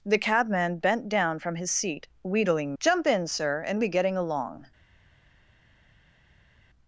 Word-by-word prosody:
The 215 Hz, +1 st, +3 dB
cabman 200 Hz, -6 st, +1 dB
bent 210 Hz, +5 st, +1 dB
down 180 Hz, -7 st, +1 dB
from 170 Hz, +1 st, -6 dB
his 180 Hz, +1 st, -4 dB
seat, 170 Hz, -5 st, -1 dB, 0.2 s
wheedling. 175 Hz, -8 st, 0 dB
'Jump 340 Hz, 0 st, +3 dB
in, 205 Hz, -, +2 dB
sir, 150 Hz, -1 st, -2 dB
and 210 Hz, +4 st, -1 dB
be 230 Hz, 0 st, +1 dB
getting 185 Hz, 0 st, +1 dB
along. 155 Hz, -6 st, -4 dB
185 Hz, 130 wpm, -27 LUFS, 165-215 Hz, 0.2 s, The